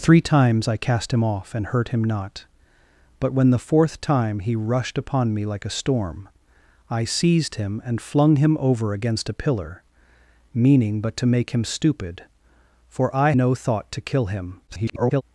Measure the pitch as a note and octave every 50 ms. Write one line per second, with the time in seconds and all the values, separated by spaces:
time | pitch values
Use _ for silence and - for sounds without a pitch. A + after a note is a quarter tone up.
0 | - - E3 E3+ - - D#3+ C#3+ C3 A#2+ A2+ A2+ G#2 - A2 - - - B2 A2+
1 | - - - A#2 A#2 A2+ G#2 G2 - - - A#2 G2+ - - B2 A2+ - - A#2
2 | A2 A2+ A2 G#2 F#2+ G#2 _ - - _ _ _ _ _ _ _ _ _ _ _
3 | _ _ _ _ - B2+ C3 C3 C3 C3 B2 A#2 - - D#3+ D#3 D#3+ D3+ - -
4 | - - D3 B2+ A2+ A2 G#2 G#2 F2+ A#2 A#2 A2 A2 A2 A#2+ B2+ A2+ - - D3
5 | C3+ - - C3+ B2 A2+ G#2+ G#2+ G#2 G#2 G#2 G2+ - G#2 - - - - C3+ A#2+
6 | G2+ F2 D2 F2 G2 - _ _ _ _ _ _ _ _ _ _ _ _ A#2+ A2+
7 | A2+ - - - - E3+ E3+ E3 D3+ - - - G#2 G2 G#2 A2 - B2 A#2 A2+
8 | - - - C#3+ D3 D#3 D#3 C3 D3+ D#3 D#3 D3+ C3+ C3 B2+ A2 A2+ G#2 G2+ G2+
9 | A2+ A#2 A2+ A2 - - G#2+ - - D3+ C3 G#2 E2 D#2 F2 - _ _ _ _
10 | _ _ _ _ _ _ _ _ _ _ - A#2+ A#2+ C3+ C#3+ C3+ A2+ G#2 G#2 G#2+
11 | G#2 A2+ - - C#3+ A#2+ A#2+ B2 A#2 - - A#2+ A2 - - - - D#3+ C#3 -
12 | G2 E2+ F2 - - _ _ _ _ _ _ _ _ _ _ _ _ _ - -
13 | C3 - - C3+ C#3+ D3+ D3 B2+ B2+ B2+ B2+ - - - A2+ G2+ - _ - -
14 | - - - C3+ A#2 F#2 G#2 G2+ F2+ F2+ F#2+ - _ _ - F2 G#2+ A2+ - -
15 | B2 A#2+ - C#3 - _